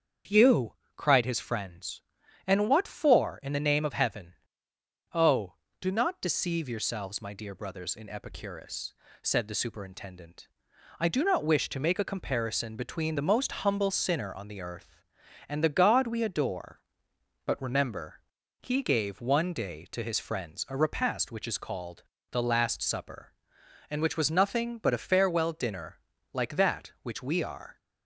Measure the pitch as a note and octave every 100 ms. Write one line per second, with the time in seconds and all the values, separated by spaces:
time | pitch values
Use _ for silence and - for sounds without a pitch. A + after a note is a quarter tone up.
0 | _ _ - G#3 B3+ F3 A2+ _ _ -
1 | - C3+ A#2+ A#2+ - A2 G2 F2 - -
2 | _ _ _ - - G3 G#3+ D4+ - -
3 | D4+ G#3 G#2 E2+ C3+ C#3+ D3 D3 D#3 -
4 | B2 G#2+ F2 - _ _ _ _ _ _
5 | _ E3 E3 C3 G2 _ _ _ F#3 G3
6 | C#4+ - F3+ - F3+ E3+ C3 A2+ - G#2+
7 | G2 - G2+ G2+ G#2 F#2+ G2+ F#2 F2 -
8 | G#2 G#2 - - G#2 E2+ - - - _
9 | - - - C3 G#2+ G#2 A#2+ G#2+ F#2+ F#2
10 | G2 F2+ E2 - - _ _ _ - -
11 | E3+ A#3+ F#4 E4+ D#3 D3+ - C3 D3 F#3
12 | G3 G3 - B2 A2+ - A2+ A2 B2 -
13 | D#3+ D3+ D3+ A3+ - - G3+ G3+ G3 -
14 | - E3 G2+ - G#2 G#2 F2+ F2 - _
15 | _ _ - - - D3+ D#3 D3 F#3+ B3
16 | B3 A#3 A3 E3+ B2+ F#2 - - _ _
17 | _ _ _ _ - - C3 C3+ C3+ F#2+
18 | D#2 - _ _ _ _ - B3+ - B2
19 | G2+ G2+ A#2+ C#3+ F3+ D#3 G2 D#2 E2 -
20 | A2+ G#2+ - G2+ E2 D2+ - C3+ D3+ -
21 | B3+ G#2 - A2+ - - - F#2+ F2 F2
22 | _ _ _ B2 A#2+ A#2 A#2 - - G2
23 | - - - _ _ _ - - - D3+
24 | D#3 - D3+ E3 G3 A#3 A#3 A#3 - A#2+
25 | - F#3 F#3+ E3 E3 D#3+ A#2 F#2+ E2 -
26 | _ _ _ C3 B2 D3 F#3+ E2+ - _
27 | - - B2+ F3 F#2 C#2 - - _ _